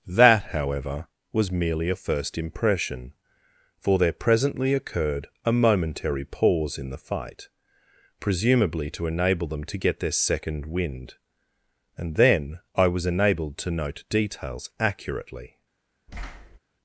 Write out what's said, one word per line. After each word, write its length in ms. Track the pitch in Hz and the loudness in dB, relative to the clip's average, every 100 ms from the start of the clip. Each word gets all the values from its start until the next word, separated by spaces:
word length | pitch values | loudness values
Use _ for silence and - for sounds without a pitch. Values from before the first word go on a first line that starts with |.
| - | -2
That, 380 | 95 123 107 | 6 8 8
however, 640 | - 78 71 69 69 73 - _ _ | 0 -2 -2 -2 -4 -6 -8 _ _
was 200 | 107 98 | -2 0
merely 380 | 90 85 80 85 | 0 0 0 -2
a 60 | |
first 420 | - - 73 71 - | -4 -2 -2 -2 -6
impression, 760 | 82 - 110 92 - 64 62 - _ _ _ _ _ _ | -6 -2 0 0 -2 -8 -12 -18 _ _ _ _ _ _
for 220 | - 95 | 2 4
there 140 | 87 | 4
presently 600 | - - 113 139 - 131 | 2 2 2 2 -2 -2
occurred 540 | 135 - 90 78 71 - _ | -2 -2 -2 -2 -2 -8 _
a 60 | 120 | 0
momentary 760 | 120 117 101 82 76 78 69 | 4 4 4 0 -2 -4 -4
pause 520 | 71 - 110 85 76 69 | -6 2 2 4 -2 -6
in 120 | 67 | -8
the 100 | 67 | -10
fight 500 | - 92 62 - - _ _ _ _ _ _ _ | -6 -6 -6 -14 -20 _ _ _ _ _ _ _
presumably 720 | 104 87 113 127 92 80 76 | -4 0 2 4 2 0 -6
to 160 | - 82 | -4 -4
enable 400 | 82 92 90 82 | 0 0 0 -2
them 160 | 73 | -6
to 160 | 76 73 | -6 -2
get 220 | 92 - | -2 0
their 120 | 82 | -4
second 540 | - - 78 80 76 73 | -2 -2 -2 -2 -6 -4
wind 480 | 87 82 64 62 - _ _ _ _ _ _ _ - | -2 -2 -4 -12 -18 _ _ _ _ _ _ _ -8
and 200 | 85 80 | -4 4
then 440 | 127 90 71 82 _ - | 6 6 0 -10 _ 2
I 100 | 92 | 2
was 200 | 90 87 | 2 0
enabled 500 | 90 104 82 78 73 | 2 2 2 -4 -6
to 120 | 90 | -4
note 340 | 82 73 - - | -2 -4 -8 -2
details 600 | 107 107 - 67 62 - _ | -2 -2 -6 -8 -8 -12 _
accurately. 840 | 110 - - 62 - 64 64 _ _ _ _ _ - - - - - - _ _ | -2 -2 -6 -6 -8 -14 -14 _ _ _ _ _ -16 -12 -12 -14 -20 -20 _ _